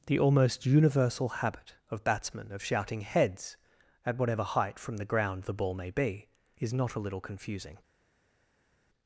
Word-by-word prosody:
The 140 - +3
almost 130 -2 +5
universal 135 -3 +5
habit - - -4
of - - -7
batsmen - - -2
of 100 0 -9
shouting 105 +2 -2
"Heads!" 100 -2 0 0.5
at 120 0 -1
whatever 115 -3 +1
height - - -1
from 110 - -8
the 105 - -6
ground 100 -3 0
the 105 - -5
ball 95 -2 -3
may 90 -1 -8
be, 105 -3 -2 0.3
is 120 -1 -4
not 130 -2 -1
a - - -2
little 100 -3 -6
confusing. 100 0 -10
110 Hz, 160 wpm, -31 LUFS, 100-125 Hz, 0.5 s, almost